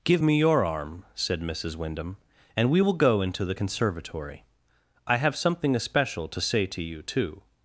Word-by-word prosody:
"Give 175 Hz, -1 st, +4 dB
me 155 Hz, -1 st, +5 dB
your 155 Hz, -4 st, +5 dB
arm," 80 Hz, +2 st, -5 dB
said 90 Hz, -3 st, -2 dB
Missus 80 Hz, -1 st, -5 dB
Wyndham, 85 Hz, +3 st, -7 dB, 0.4 s
"and 115 Hz, +3 st, +3 dB
we 175 Hz, +5 st, +5 dB
will 195 Hz, +1 st, +5 dB
go 120 Hz, -, +4 dB
into 95 Hz, +2 st, -3 dB
the 95 Hz, +1 st, -3 dB
conservatory. 90 Hz, -7 st, -4 dB, 0.6 s
I 120 Hz, -, +5 dB
have 145 Hz, +2 st, +1 dB
something 170 Hz, -6 st, +1 dB
especial 120 Hz, -, 0 dB
to 90 Hz, -, -7 dB
say 100 Hz, +1 st, +2 dB
to 95 Hz, -2 st, -7 dB
you, 80 Hz, -1 st, -8 dB
too." -, -, -4 dB
95 Hz, 180 wpm, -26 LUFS, -, 0.6 s, me